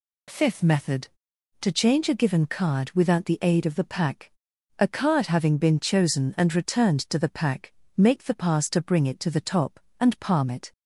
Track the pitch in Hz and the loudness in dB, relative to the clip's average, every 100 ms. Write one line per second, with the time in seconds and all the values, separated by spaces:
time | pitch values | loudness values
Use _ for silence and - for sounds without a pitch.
0 | _ _ - - 285 - 170 147 - 135 | _ _ -20 -2 -2 2 2 2 0 -6
1 | - _ _ _ _ _ 202 - 226 277 | -6 _ _ _ _ _ -4 0 2 2
2 | 320 233 220 170 156 - 175 135 131 180 | 0 0 0 2 0 -2 -2 -2 -2 0
3 | 175 170 180 170 180 170 165 151 165 - | 2 2 0 0 2 2 0 -4 -6 -2
4 | 151 - - _ _ _ _ - 202 - | -4 -4 -18 _ _ _ _ -4 -4 0
5 | 285 311 208 165 156 151 160 156 - 196 | 0 0 0 0 2 2 2 2 0 2
6 | 175 139 131 - 175 160 - 240 226 143 | 2 0 -2 0 0 0 -2 0 2 0
7 | - 160 160 - 151 131 - _ _ - | -2 -4 -4 -2 -4 -4 -12 _ _ 2
8 | 208 277 - 240 175 156 - 180 - 175 | 4 2 -4 -4 0 0 0 -4 0 0
9 | 135 - 170 151 - 190 139 - _ _ | 0 -2 -4 -4 -2 -2 -2 -8 _ _
10 | 247 - - 165 131 123 - _ | -2 0 -2 -2 -2 -6 -12 _